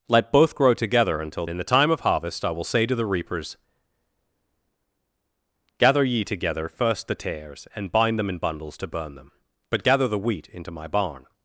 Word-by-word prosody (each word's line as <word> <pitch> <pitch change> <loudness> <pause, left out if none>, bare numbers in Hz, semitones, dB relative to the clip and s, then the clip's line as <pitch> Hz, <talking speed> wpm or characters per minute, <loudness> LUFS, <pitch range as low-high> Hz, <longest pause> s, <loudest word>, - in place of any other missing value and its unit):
Let 115 0 +4
both 155 +2 +6
grow 130 -4 +5
together 115 -8 +1
until 80 +2 -7
in 85 - -6
the 90 - -4
time 135 - +4
of 165 - +1
harvest - - -1
I - - 0
will 85 0 -6
say 115 -1 +1
to 130 - 0
the 115 -2 -2
reapers, 85 -4 -4 2.2
Gather 140 0 +6
ye 120 -4 0
together 85 -6 -4
first 115 -6 -2
the - - -2
tares, 75 -2 -9
and 100 -4 -7
bind 115 0 +2
them 100 -2 -1
in 90 - -5
bundles 80 -2 -6
to - - -7
burn 80 -3 -8
them: 70 +1 -21 0.4
but - - -1
gather 135 0 +4
the 105 -3 -2
wheat 110 0 -4
into 85 -2 -12
my 80 -1 -11
barn. 80 -10 -3
100 Hz, 195 wpm, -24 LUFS, 80-115 Hz, 2.2 s, both